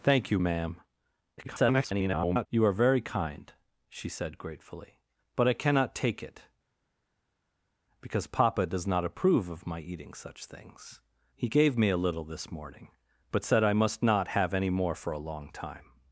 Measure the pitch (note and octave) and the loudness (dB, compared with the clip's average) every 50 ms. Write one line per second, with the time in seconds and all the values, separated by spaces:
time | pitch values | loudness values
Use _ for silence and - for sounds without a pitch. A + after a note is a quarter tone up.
0 | - C#3+ C#3 C3 G#2 - G#2+ - F2+ F2 E2+ E2+ E2+ E2 E2+ - _ _ _ _ | 4 4 4 4 4 2 2 2 4 2 2 0 -2 -4 -6 -10 _ _ _ _
1 | _ _ _ _ _ _ _ - - - - - C3+ A#2+ C3 C3 C3+ - G2 G2+ | _ _ _ _ _ _ _ -16 -14 -14 -2 2 2 4 4 2 0 0 -2 -2
2 | F#2+ F#2+ F#2 D#2+ F2 F2 F2+ A#2+ A#2+ _ - A2+ A2 G#2 F#2+ G2 A#2+ B2+ C3+ B2+ | 0 0 0 0 0 0 0 0 -2 _ 2 4 4 4 4 4 2 4 4 2
3 | - - - F#2+ E2 D2+ D2 - - - - _ _ _ _ _ _ _ - - | -2 -2 -4 -2 -2 -2 -6 -10 -16 -20 -20 _ _ _ _ _ _ _ -16 -10
4 | - F2 - - F2 D#2+ D#2 - - E2 D#2 - - - - E2 D#2+ - _ _ | -10 -8 -6 -6 -6 -6 -6 -10 -12 -12 -12 -12 -14 -16 -14 -14 -14 -18 _ _
5 | _ _ _ _ _ _ _ - A#2+ B2 A#2+ - - D3 C#3+ C#3 C3 A#2+ _ - | _ _ _ _ _ _ _ 2 2 2 2 2 0 2 2 2 2 0 _ -2
6 | - A#2+ A2 - - C#2+ _ - - _ _ _ _ _ _ _ _ _ _ _ | -2 -2 -2 -4 -12 -14 _ -20 -20 _ _ _ _ _ _ _ _ _ _ _
7 | _ _ _ _ _ _ _ _ _ _ _ _ _ _ _ _ _ _ _ _ | _ _ _ _ _ _ _ _ _ _ _ _ _ _ _ _ _ _ _ _
8 | - - - G#2+ - - - - B2 A2+ - A2+ F#2+ E2 F#2 F2+ E2+ G2 F#2 F2+ | -12 -2 -2 -2 -2 -2 2 2 2 4 4 2 0 0 -2 -4 0 0 0 2
9 | F2 E2+ _ - - F#3 F3+ B2 F#2 F2 E2+ D#2 - F2 E2 E2 D2+ E2 F2 D#2+ | 0 -2 _ 0 2 4 4 4 2 -2 -8 -8 -8 -8 -8 -8 -8 -10 -10 -10
10 | - - - - - - - - - - - F2+ - - - - - - - - | -10 -14 -16 -16 -16 -16 -14 -16 -16 -16 -16 -18 -18 -20 -20 -20 -20 -20 -20 -20
11 | _ _ _ _ _ _ _ _ - A2+ - D3 D3+ D3+ B2+ A#2 A2 G2+ F#2 F2+ | _ _ _ _ _ _ _ _ -6 2 2 4 4 4 4 4 4 4 4 2
12 | F2+ F2+ D#2+ E2 D#2 D#2 D#2+ - - - E2 D#2 D2+ C#2+ - - - - _ _ | 2 0 -2 -2 -8 -8 -10 -12 -10 -12 -10 -10 -10 -12 -14 -16 -20 -20 _ _
13 | _ _ _ _ _ _ - G#2 - - C3 A2+ A2 G#2 G#2 G#2+ A2 G#2+ - - | _ _ _ _ _ _ -4 -4 0 2 4 4 4 4 4 4 2 2 0 0
14 | - A2+ G#2+ G2+ F2+ - - G2+ F#2+ F2 F#2+ F#2+ F#2+ F#2+ F#2 F#2 F#2 F2 D#2 - | 2 4 4 2 0 0 0 0 2 2 2 0 0 0 0 0 0 0 -2 -4
15 | - F2 D#2 D2+ D2+ D#2+ D#2 D2+ D2 D2 - - - D#2 C#2+ - - - _ _ | -4 -6 -6 -4 -6 -8 -8 -8 -10 -12 -12 -12 -10 -10 -12 -14 -18 -20 _ _
16 | _ _ | _ _